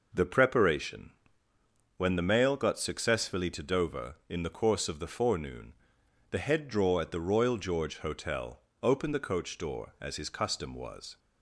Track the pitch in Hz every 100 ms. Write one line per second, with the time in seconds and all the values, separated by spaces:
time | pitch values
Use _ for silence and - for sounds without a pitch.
0 | _ - 90 - 131 131 95 71 - 50
1 | - _ _ _ _ _ _ _ _ _
2 | 92 90 87 113 131 139 107 - - 87
3 | - 113 - 95 90 85 73 92 85 67
4 | 60 - _ 87 85 - 113 101 - 76
5 | 82 - 120 92 71 60 57 - _ _
6 | _ _ _ 95 127 156 143 107 92 87
7 | 80 87 87 107 123 117 92 85 78 -
8 | 80 76 87 69 60 - _ _ 113 139
9 | 151 147 - 90 78 - 82 60 50 _
10 | 71 - 73 - 104 - 71 64 60 50
11 | - - _ _